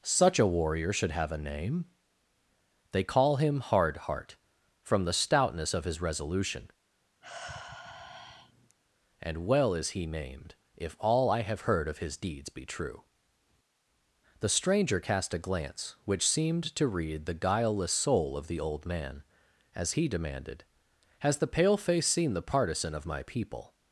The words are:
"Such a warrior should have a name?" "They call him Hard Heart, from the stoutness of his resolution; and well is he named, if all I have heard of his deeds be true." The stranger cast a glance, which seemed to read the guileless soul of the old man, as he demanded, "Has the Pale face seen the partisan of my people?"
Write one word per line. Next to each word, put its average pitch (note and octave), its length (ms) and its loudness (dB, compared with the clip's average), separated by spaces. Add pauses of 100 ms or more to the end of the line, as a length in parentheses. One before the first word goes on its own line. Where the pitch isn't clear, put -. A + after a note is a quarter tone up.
"Such - 360 6
a A2 80 8
warrior E2 440 2
should F#2+ 200 0
have D2+ 200 -2
a D#2 60 -4
name?" D#2 480 -4 (1040)
"They F#2+ 120 2
call C#3 320 4
him C#3+ 240 2
Hard F2 380 4
Heart, - 380 -6 (460)
from G2+ 240 2
the F2 80 0
stoutness A#2 640 2
of E2 80 0
his E2 180 -4
resolution; D#2+ 720 -2 (2500)
and E2 240 -4
well A#2+ 300 4
is D#2 140 -2
he E2+ 180 -4
named, D2 480 -8 (200)
if D#2+ 220 -8
all A#2+ 320 4
I A2+ 120 2
have G2+ 200 -4
heard E2+ 260 2
of D#2 120 -6
his D#2 160 -6
deeds D2 340 -8
be - 160 -12
true." - 380 -8 (1400)
The G#2 100 0
stranger F#3 500 2
cast G2 340 -2
a E2 100 -4
glance, E2+ 500 -4 (100)
which G2 240 2
seemed E3 360 0 (120)
to D3 120 2
read D#2 380 -2
the F2 80 -4
guileless G2 580 0
soul D#2+ 440 2
of C#2+ 120 -6
the E2+ 120 -4
old D2+ 240 -4
man, D2 380 -6 (540)
as F2 160 -2
he - 160 0
demanded, C#2 560 -6 (560)
"Has C#3+ 180 2
the D3+ 100 0
Pale G3 300 4
face F3 300 0
seen D#3+ 260 2
the E2+ 80 0
partisan E2 540 0
of D2+ 100 -6
my D2 160 -4
people?" - 540 -8 (160)